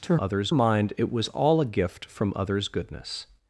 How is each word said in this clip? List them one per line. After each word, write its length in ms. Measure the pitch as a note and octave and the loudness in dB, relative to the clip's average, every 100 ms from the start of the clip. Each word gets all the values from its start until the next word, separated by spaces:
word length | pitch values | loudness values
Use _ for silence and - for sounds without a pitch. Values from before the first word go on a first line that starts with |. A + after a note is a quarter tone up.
To 160 | - E3+ | 2 0
others 320 | G2 G2 G2+ | 2 0 2
mind 420 | C3 A2+ G#2+ G#2 - | 2 4 4 2 0
it 140 | A2 | -2
was 160 | A#2 G#2+ | -2 -4
all 300 | - C#3+ D#3+ | 0 2 2
a 60 | C#3 | 2
gift 400 | G#2 F2+ - - | 0 -2 -4 -18
from 280 | - G2+ - | -4 -2 -2
others' 320 | G2 G2 - | -2 -2 -2
goodness. 600 | F#2 - C#2+ - - - _ | -6 -6 -12 -12 -14 -14 _